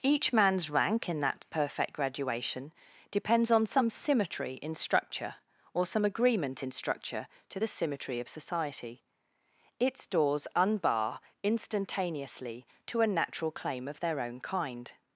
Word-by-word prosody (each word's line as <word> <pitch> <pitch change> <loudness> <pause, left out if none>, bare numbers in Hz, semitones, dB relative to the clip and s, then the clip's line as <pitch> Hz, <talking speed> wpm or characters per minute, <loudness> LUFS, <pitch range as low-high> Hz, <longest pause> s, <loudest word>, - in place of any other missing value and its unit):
Each 285 0 +5
man's 190 -7 +5
rank 210 +9 +2
in 170 -3 -1
that 140 -2 -1
perfect 150 -2 -1
graduation 135 0 -2 0.4
depends 230 +3 +3
on 220 -1 +6
some 255 0 +4
symmetry 215 - 0
in 155 +4 -6
structure - - +1 0.4
or 180 +2 +2
some 210 +4 +1
agreement 205 - +2
in 130 - -4
structure - - -3 0.2
to - - -7
the 220 +3 +1
symmetry 140 - -2
of 120 - -5
society. 150 -7 -4 0.8
Its 255 +2 +1
doors 145 -1 +2
unbar 180 - +2 0.2
instantaneously 175 - -2 0.2
to 230 - 0
a 225 - +6
natural 165 -4 0
claim 130 -4 -5
of 145 +1 -8
their 165 -4 -1
own 120 0 -5
kind. 130 -9 -4
160 Hz, 140 wpm, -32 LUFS, 135-210 Hz, 0.8 s, on